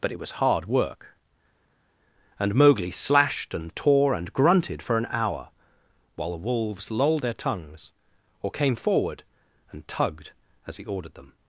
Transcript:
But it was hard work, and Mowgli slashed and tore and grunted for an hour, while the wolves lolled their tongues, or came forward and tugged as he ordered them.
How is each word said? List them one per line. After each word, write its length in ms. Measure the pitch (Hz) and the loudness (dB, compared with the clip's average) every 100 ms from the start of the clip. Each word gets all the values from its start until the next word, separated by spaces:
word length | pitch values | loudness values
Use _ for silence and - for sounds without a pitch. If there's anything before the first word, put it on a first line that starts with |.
But 100 | 95 | -4
it 80 | 87 | -6
was 120 | 80 | -10
hard 360 | - 135 90 87 | -2 0 0 0
work, 480 | 127 80 - - _ _ _ _ _ _ _ _ _ _ _ _ _ | 0 0 -6 -20 _ _ _ _ _ _ _ _ _ _ _ _ _
and 160 | 101 | 0
Mowgli 380 | 104 143 113 90 | 6 6 6 0
slashed 640 | - - 143 143 - - | -4 4 4 4 -2 -6
and 220 | 82 82 - | -6 -6 0
tore 380 | - 139 139 | 4 4 4
and 220 | 95 87 | 0 -2
grunted 480 | - 147 185 165 78 | 2 4 4 2 -8
for 160 | - 113 | 0 0
an 100 | 117 | 0
hour, 380 | 117 110 73 64 _ _ _ _ _ _ - | -2 -2 -2 -10 _ _ _ _ _ _ -6
while 160 | 85 | -4
the 60 | 82 | -4
wolves 520 | 98 120 110 101 - | -2 0 -2 -4 -4
lolled 340 | 110 143 160 | 0 2 2
their 120 | 123 | -2
tongues, 600 | 113 139 101 76 76 - _ _ _ _ _ | -4 -4 -4 -8 -16 -18 _ _ _ _ _
or 80 | 98 | -8
came 240 | - 143 | 0 0
forward 480 | 120 - 180 90 76 _ _ _ _ _ | 2 2 2 0 -6 _ _ _ _ _
and 160 | 76 - | -14 -10
tugged 460 | - 117 78 - _ _ _ - | -2 -2 -4 -18 _ _ _ -12
as 100 | 92 | -10
he 80 | |
ordered 300 | 98 98 80 | -6 -6 -8
them. 200 | - 69 _ | -16 -20 _